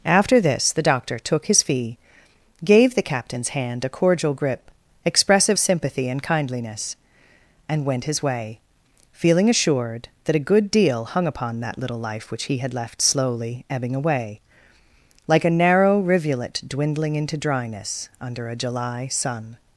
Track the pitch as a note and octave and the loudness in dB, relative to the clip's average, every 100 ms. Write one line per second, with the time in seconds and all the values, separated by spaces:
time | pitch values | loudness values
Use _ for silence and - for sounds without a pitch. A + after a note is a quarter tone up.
0 | - F3+ G3+ B3+ E3 A#2+ - - D#3 C3 | 4 2 6 4 4 2 0 2 2 0
1 | - A#2+ - D#3 - G#3+ - C3 A#2 A#2+ | -2 -8 -2 -2 2 0 2 -2 -4 -10
2 | _ _ _ _ _ _ E3 G#3 B3+ B3 | _ _ _ _ _ _ 6 6 8 2
3 | - B2+ - B2+ A#2+ C#3+ B2 A#2+ C3 - | -2 -6 -4 -6 -4 -4 -4 -4 -6 0
4 | F#3 F3 D#3 C3+ C#3+ A#2+ - _ _ _ | 2 2 0 -2 -4 -4 -10 _ _ _
5 | E3+ - - G3 G3+ G3 - F3 C#3 - | -2 0 4 4 4 2 2 0 0 -2
6 | B2+ C3+ - D#3+ C3+ B2 A2+ G#2 - - | -2 -4 -2 -2 0 -6 -8 -10 -12 -12
7 | _ _ _ _ _ _ - D3+ C#3 B2+ | _ _ _ _ _ _ -4 -2 0 -2
8 | D3+ D3+ C#3+ B2 A2 A2 _ _ _ _ | -2 -2 -2 -4 -8 -12 _ _ _ _
9 | _ _ E3+ E3+ G#3+ A#3+ - C3+ A#2 A#2 | _ _ 4 6 4 2 2 0 -2 -8
10 | - _ - D#3 C3+ G3+ G3+ A3 E3+ A#2+ | -14 _ -2 -2 4 2 4 4 4 2
11 | A2+ F#3 E3+ - A#2+ A#2 A#2 - B2+ A#2 | -2 -2 -2 -4 -6 -4 -6 -6 -8 -6
12 | A2+ A2 - A#2+ - C3+ C3 B2 A#2 - | -8 -8 -10 -10 -4 -4 -4 -6 -8 -2
13 | - C#3 C3 A#2+ A#2 A#2+ - C3 A#2+ C3 | 0 2 0 -2 -6 -10 -8 -6 -4 -2
14 | D#3+ C3+ A2 G#2 _ _ _ _ _ _ | 0 -2 -4 -14 _ _ _ _ _ _
15 | _ _ - D#3+ E3+ E3+ F3 F#3 G3 G3+ | _ _ 2 4 4 4 4 6 4 4
16 | F3+ F#3 D#3 B2+ A#2+ - B2+ C3 D3+ D3+ | 2 0 0 -4 -4 -10 -8 -2 -2 -2
17 | D#3 D3+ D3+ D#3 D3 C3+ A#2 G#2 F#2+ - | -2 -2 -4 -4 -2 -2 -4 -8 -8 -10
18 | - _ B2+ B2 A#2 A#2+ B2+ A#2+ B2 A#2+ | -12 _ -10 -8 -8 -6 -4 -4 -4 -6
19 | C3 - C3+ A#2 A2 A#2 _ | -6 -4 -4 -6 -12 -18 _